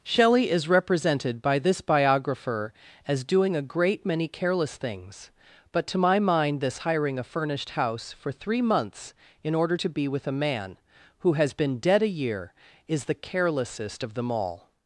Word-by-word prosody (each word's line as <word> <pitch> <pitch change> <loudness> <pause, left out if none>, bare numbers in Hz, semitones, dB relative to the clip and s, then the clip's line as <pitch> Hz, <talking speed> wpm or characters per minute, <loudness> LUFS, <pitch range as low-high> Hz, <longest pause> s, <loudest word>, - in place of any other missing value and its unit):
Shelley 240 +1 +5
is 170 -3 +1
represented 165 -10 +2
by 140 0 +3
this 185 +3 +1
biographer 135 -6 +2 0.3
as 140 -2 -1
doing 190 +5 +3
a 150 - -1
great 175 +9 0
many 165 -3 -1
careless 175 -6 -1
things, 100 -6 -10 0.4
but 170 - 0
to 190 - -2
my 185 +2 +5
mind 155 -7 +2
this 130 -2 -2
hiring 150 -6 -1
a - - -5
furnished 150 -1 -4
house 115 -1 -3
for 140 - -7
three 220 - -2
months 210 - -1 0.3
in 155 +1 -2
order 170 +2 +2
to 175 +2 0
be 150 -3 -2
with 140 +1 -4
a 140 0 -2
man 115 -11 -2 0.4
who 175 - +4
has 150 -4 +1
been 135 -5 -1
dead 200 - +4
a 220 - +3
year, 115 - -5 0.3
is 155 -7 -3
the 155 - 0
carelessest 135 - -3
of 115 -4 -6
them 120 +1 -4
all. 95 -7 -4
150 Hz, 180 wpm, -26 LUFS, 130-175 Hz, 0.4 s, Shelley